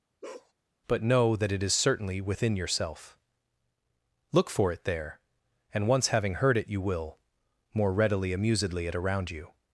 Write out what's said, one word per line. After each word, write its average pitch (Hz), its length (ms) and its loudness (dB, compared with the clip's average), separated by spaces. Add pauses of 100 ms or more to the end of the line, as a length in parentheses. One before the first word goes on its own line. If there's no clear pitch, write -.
(880)
But 113 160 0
know 117 320 4
that 104 160 -2
it 98 120 -2
is 95 100 0
certainly 98 480 0
within 101 360 0
yourself. - 600 -6 (1120)
Look 170 200 2
for 92 200 2
it 82 140 -8
there, 80 340 -6 (540)
and 104 140 0
once 127 220 2
having 101 260 0
heard 131 220 2
it, 104 100 -2
you 104 140 -2
will 85 360 -4 (560)
more 101 200 2
readily 98 400 2
amusedly 92 540 0
it 85 80 -4
around 92 360 -2
you. 78 240 -14 (180)